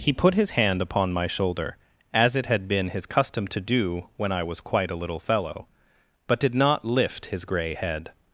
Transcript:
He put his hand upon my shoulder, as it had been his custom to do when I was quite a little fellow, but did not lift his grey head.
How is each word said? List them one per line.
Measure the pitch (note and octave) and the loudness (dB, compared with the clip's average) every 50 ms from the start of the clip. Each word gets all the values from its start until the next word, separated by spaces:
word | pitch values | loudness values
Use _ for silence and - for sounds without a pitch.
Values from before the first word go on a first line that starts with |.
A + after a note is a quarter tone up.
He | - D3+ C3 | 2 0 0
put | - - F#3 F3+ | 4 4 4 4
his | G3+ G#3+ F#3+ | 4 0 2
hand | - - A2 G2+ F#2 F2+ | 2 2 2 2 2 0
upon | F#2 - - G2+ F#2+ F#2 F2+ | -2 0 0 0 0 2 0
my | F2+ F2 | 0 -2
shoulder, | F2+ - - G2 F2+ F2 F2 D#2+ - - _ _ _ _ _ _ _ | -2 -2 0 0 0 0 -2 -6 -6 -8 _ _ _ _ _ _ _
as | - A2 A#2 A#2+ B2 | 2 4 4 4 4
it | C3+ B2 | 0 0
had | - B2 G2+ F#2+ | 2 0 0 2
been | F#2 G2+ G2 F#2 F2+ | 0 0 0 0 -2
his | - G2 - | -4 -6 -8
custom | - - C#3+ C3 - - A2+ G2+ - | 0 0 2 2 2 -2 -4 -4 -2
to | - G#2 | -4 -6
do | F#2 G#2 B2 B2+ G#2 F2+ F2 F2 F2 - _ | -2 0 0 0 2 0 -2 -4 -6 -10 _
when | - G#2+ G2 | -4 -2 -2
I | F#2+ F2+ | 0 -2
was | E2+ E2+ E2+ - | -2 -4 -6 -8
quite | - - - G#2 F#2+ F2 | -4 0 0 0 0 0
a | F2+ | -4
little | E2+ F2 E2+ E2+ D#2 | -6 -6 -6 -6 -6
fellow, | - - A2+ G#2+ F2+ D#2 - - - _ _ _ _ _ _ _ _ _ _ _ _ | 0 0 0 0 0 -4 -10 -12 -14 _ _ _ _ _ _ _ _ _ _ _ _
but | - A#2+ - | 0 2 2
did | - C3 A#2+ | 2 2 4
not | B2+ C#3 C#3+ D3+ - - | 4 4 4 4 2 0
lift | A2+ A#2+ C3 A2+ - - - - | 0 0 2 0 0 -2 -10 -10
his | - G2+ F2+ - | -8 -8 -8 -4
grey | - F#2+ F2 E2 D#2+ D#2 | -2 -2 -2 -2 -2 -4
head. | - - F2 D#2+ D#2 D#2+ - _ _ _ _ | -4 -4 -4 -4 -4 -8 -12 _ _ _ _